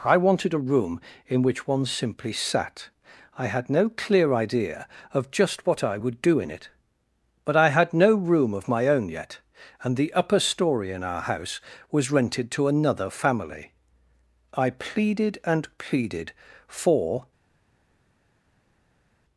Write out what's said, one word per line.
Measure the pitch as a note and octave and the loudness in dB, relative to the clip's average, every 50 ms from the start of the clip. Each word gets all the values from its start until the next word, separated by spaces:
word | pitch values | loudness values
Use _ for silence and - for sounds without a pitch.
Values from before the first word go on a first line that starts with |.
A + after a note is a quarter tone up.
| - | 4
I | B2 D#3 | 4 4
wanted | F3+ F3 F#3+ F#3+ - - F#3 E3 | 6 6 4 4 4 0 -2 -2
a | D3+ C3+ | -2 0
room | B2+ C#3+ C3 G2+ E2+ E2+ E2+ - - - - _ | 2 2 2 2 0 -6 -8 -10 -18 -20 -20 _
in | - C3 B2+ | -2 0 2
which | B2+ C3 B2 - - | 2 2 0 0 -4
one | - C#3 C3+ C3+ | -2 -2 -2 -2
simply | B2 - - - A2+ G2 - - A2+ G#2+ | -2 -4 -4 -4 -6 -6 -6 -8 -8 -6
sat. | - - - - A#2+ F2 - _ - - - _ _ _ - - - - _ _ | -6 -6 -2 -2 -2 -2 -2 _ -16 -20 -20 _ _ _ -20 -20 -20 -20 _ _
I | - C3 | -6 -6
had | A2 G2+ B2+ B2 - | -2 -2 -4 -2 0
no | C#3 E3 G#3 A3+ | 2 2 2 0
clear | A3+ - - - G#3 F#3 E3+ C#3+ B2+ | -2 -8 0 2 4 4 6 4 4
idea | A2+ A2 G#2 A#2+ A#2+ G#2 E2 D2+ - - _ - - - - - | 2 0 0 0 -2 -2 -2 -6 -10 -14 _ -20 -20 -20 -2 -2
of | C#3 B2 - | -2 -2 -2
just | - - G3 - - - _ | 0 0 0 0 0 -4 _
what | F3+ D#3+ - - | -2 -2 0 -2
I | A2+ G2 | -2 -2
would | G#2 G#2+ B2+ A#2 - | -2 -4 -6 -6 0
do | - E3+ E3+ C3 | 0 2 2 2
in | F#2 D2+ | 0 -4
it. | D#2 - - - _ _ _ _ _ _ _ _ _ _ _ _ _ _ _ | -10 -14 -16 -20 _ _ _ _ _ _ _ _ _ _ _ _ _ _ _
But | - D3 | 0 4
I | D#3 D#3+ D#3 | 4 4 6
had | C3+ D#3+ F3 E3+ - | 4 4 2 2 4
no | E3 F3+ A3 A3 | 4 6 6 6
room | G#3 F3+ E3+ E3+ D#3+ C3+ A2 G2+ | 2 2 2 2 4 2 2 0
of | G2 - | -4 -4
my | - A#2+ A2+ B2 | -2 -2 0 2
own | C#3 D3 C3+ G#2 F2 | 2 2 2 0 -4
yet, | D#2+ D#2+ D2+ _ - - _ _ _ - - - _ _ - | -8 -10 -10 _ -16 -20 _ _ _ -20 -20 -20 _ _ -4
and | B2+ B2+ | -4 0
the | C3 C#3+ E3 - | 0 -2 0 0
upper | F#3 F3 - G3+ F#3 | -2 0 2 0 0
story | - - - - F#3+ E3 C#3 A2+ G2 F#2 | 0 -2 -2 -2 0 0 0 -2 -2 -6
in | F#2+ F2+ F#2 | -6 -6 -6
our | F2+ F2 E2 | -6 -6 -6
house | D#2 - A#2 D#2+ F2 - - - - - - - - _ | -4 -4 -6 -6 -6 -10 -12 -14 -16 -20 -20 -20 -12 _
was | - D3+ C3 B2+ | -2 -2 0 2
rented | D3 C#3 B2 A2+ - - A#2+ A#2 | 2 2 2 2 -2 -4 -6 -4
to | - - C#3+ | -2 -2 0
another | C#3 D3 D3+ D3+ C#3+ A2 F#2+ F#2+ F#2+ | 2 2 2 2 0 0 0 -4 -6
family. | - - - C#3+ B2+ A2 F2+ D2+ D2 D2+ D#2 - _ _ _ _ _ _ _ _ _ _ _ _ _ _ _ _ - | -4 0 0 0 0 0 -4 -8 -12 -16 -16 -20 _ _ _ _ _ _ _ _ _ _ _ _ _ _ _ _ -2
I | - C3 B2+ | 0 0 0
pleaded | B2+ _ - - - G#3+ G#3+ G#3 G#3+ G#3 G#3+ G#3+ G3 - - | -2 _ -14 -6 -2 0 0 0 0 0 -2 -2 -2 -4 -2
and | E3+ E3 D#3+ D3+ - _ | 0 0 0 -2 -6 _
pleaded | _ - - - C3+ A#2 G2+ F2 E2 E2 - - _ - - - - _ | _ -6 -2 -2 -2 -2 -2 -6 -8 -10 -10 -14 _ -20 -20 -20 -20 _
for | _ - - - F#3 D#3+ A#2+ E2+ D#2+ G2+ C3 - _ _ _ _ _ _ _ _ _ _ _ _ _ _ _ _ _ _ _ _ _ _ _ _ _ _ _ _ _ _ _ _ _ _ _ _ _ _ _ _ _ _ | _ -14 -2 0 2 2 2 0 -2 -4 -6 -8 _ _ _ _ _ _ _ _ _ _ _ _ _ _ _ _ _ _ _ _ _ _ _ _ _ _ _ _ _ _ _ _ _ _ _ _ _ _ _ _ _ _